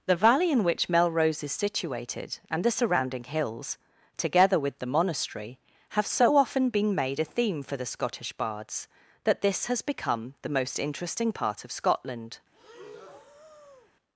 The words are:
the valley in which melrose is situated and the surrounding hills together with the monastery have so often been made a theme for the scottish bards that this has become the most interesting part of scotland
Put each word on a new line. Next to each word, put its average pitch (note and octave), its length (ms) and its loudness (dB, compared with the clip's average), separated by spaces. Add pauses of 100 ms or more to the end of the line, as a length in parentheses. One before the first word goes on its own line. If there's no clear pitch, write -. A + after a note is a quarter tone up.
the F#3 80 4
valley B3+ 360 4
in B3 120 4
which - 260 0
melrose E3 540 2
is C#3+ 80 -6
situated - 880 -6 (100)
and E3+ 160 -2
the A#3 60 4
surrounding C3 520 0
hills B2 540 -4 (400)
together F3+ 420 4
with C#3 200 -4
the B2+ 80 -4
monastery C3 720 -2 (300)
have - 180 0
so C4+ 300 4
often C4 340 2
been G#3 240 2
made C#3 240 -2
a D#3 60 2
theme G3 360 -2
for C#3 160 -6
the B2 80 -4
scottish - 480 -6
bards G#2+ 540 -6 (380)
that - 160 2
this - 260 0
has B3 160 -2
become B2+ 580 -4
the - 80 -8
most C3+ 300 -2
interesting F3 520 -2
part A2 320 -4
of B2 80 -16
scotland A#2+ 680 -2 (1800)